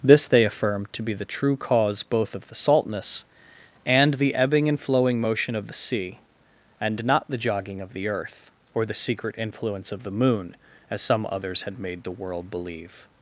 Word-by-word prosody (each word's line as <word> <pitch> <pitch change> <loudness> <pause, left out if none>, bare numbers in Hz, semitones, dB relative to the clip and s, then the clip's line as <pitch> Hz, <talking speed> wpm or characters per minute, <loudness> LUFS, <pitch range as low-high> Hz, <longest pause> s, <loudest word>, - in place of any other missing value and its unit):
This 145 +2 +10
they 120 -2 +7
affirmed 105 -1 -1
to 115 - -5
be 110 -1 -2
the 100 0 -7
true 140 +7 0
cause 110 -6 +1
both 110 -3 -1
of - - -10
the - - -17
saltness, - - +2 0.6
and 140 +3 +6
the 140 0 +1
ebbing 150 +4 +4
and 150 -1 +1
flowing 125 -3 +2
motion 110 +1 0
of 105 -2 -5
the - - -13
Sea, 95 -8 -1 0.6
and 110 +2 -2
not 135 - +3
the 130 - -3
jogging 100 -3 -3
of 95 - -13
the 95 +3 -4
Earth, 105 - -7 0.2
or 115 0 0
the 105 - -6
secret 115 -3 -2
influence 110 -3 -5
of 100 - -8
the 100 - -7
Moon, 110 -4 +1 0.3
as - - -1
some 110 - +2
others 95 -1 -3
had 100 -2 -9
made 90 -2 -8
the - - -7
World 90 0 -8
believe. 85 -1 -10
110 Hz, 195 wpm, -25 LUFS, 95-125 Hz, 0.6 s, This